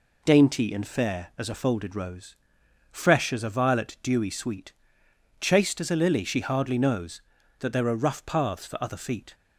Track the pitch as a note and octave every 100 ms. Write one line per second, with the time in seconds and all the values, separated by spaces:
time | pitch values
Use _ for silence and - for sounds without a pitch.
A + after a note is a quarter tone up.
0 | _ _ - D3 C#3 - G#2+ G#2 G2+ -
1 | A2+ F2+ F2+ - A2+ G#2+ C3+ A2+ G2 G2+
2 | F2+ F2+ - _ _ _ _ _ _ -
3 | F3+ D3+ - A#2 A2+ G#2 C3 B2 G#2+ -
4 | - B2 G2+ - B2+ G2 - _ _ _
5 | _ _ _ _ - F#3+ G3 - D#3+ E3
6 | F3 C3+ F#2 - - C3+ B2+ B2 C3+ G#2+
7 | E2+ - _ _ _ _ B2+ B2+ A#2+ A2+
8 | C#3+ - - D#3+ B2+ F#2 - - A#2 G2
9 | - G#2+ - - _